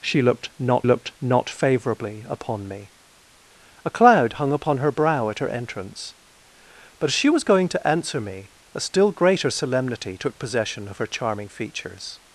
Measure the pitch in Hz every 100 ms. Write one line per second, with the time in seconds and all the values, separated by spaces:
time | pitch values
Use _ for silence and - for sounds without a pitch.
0 | - 156 123 117 - - 127 123 123 117
1 | - - 127 123 - - 139 127 123 110
2 | 110 107 120 98 - 107 98 98 104 _
3 | _ _ _ _ _ _ - - - -
4 | 240 208 117 - 143 147 160 139 147 143
5 | 156 147 110 104 139 120 120 - 95 -
6 | - - _ _ _ _ - - - _
7 | 147 - 285 320 - 190 185 - - 165
8 | - - 104 95 104 - _ - - 185
9 | 202 - 175 190 139 - 139 127 127 117
10 | 104 92 135 - 120 120 110 - 101 98
11 | 113 - 120 104 104 - 110 - - 98
12 | - - _